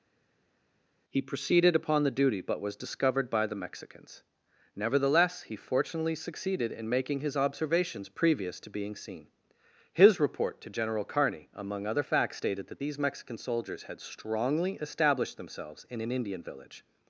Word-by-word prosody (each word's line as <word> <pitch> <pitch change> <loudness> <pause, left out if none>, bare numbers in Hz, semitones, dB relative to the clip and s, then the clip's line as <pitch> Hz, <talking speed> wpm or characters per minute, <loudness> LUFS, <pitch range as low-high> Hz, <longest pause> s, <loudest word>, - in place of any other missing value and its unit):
He 135 - 0
proceeded 170 +6 +4
upon 155 -2 +3
the 140 - +3
duty, 130 -6 +2
but - - -3
was 105 0 -4
discovered 135 +4 0
by 110 -1 +2
the 105 - -6
Mexicans. 90 -3 -11 0.5
Nevertheless, 140 - +3
he 110 - -8
fortunately 160 - -1
succeeded 170 -4 -3
in 110 0 -7
making 130 +3 0
his 150 -1 -2
observations 140 - 0
previous 100 - +1
to - - -13
being 105 0 -5
seen. - - -12 0.7
His - - +9
report - - -1
to - - -12
General 110 -2 -2
Kearney, 140 - 0
among 100 0 -6
other 130 +7 +1
facts, - - +1
stated 95 -1 -3
that - - -13
these 145 +1 -4
Mexican 140 -5 -3
soldiers 115 -2 -4
had - - -11
strongly 135 - -1
established 150 -3 +1
themselves 75 0 -11
in 120 -2 -7
an 115 +2 -3
Indian 100 -8 -3
village. - - -13
130 Hz, 155 wpm, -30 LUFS, 110-150 Hz, 0.7 s, His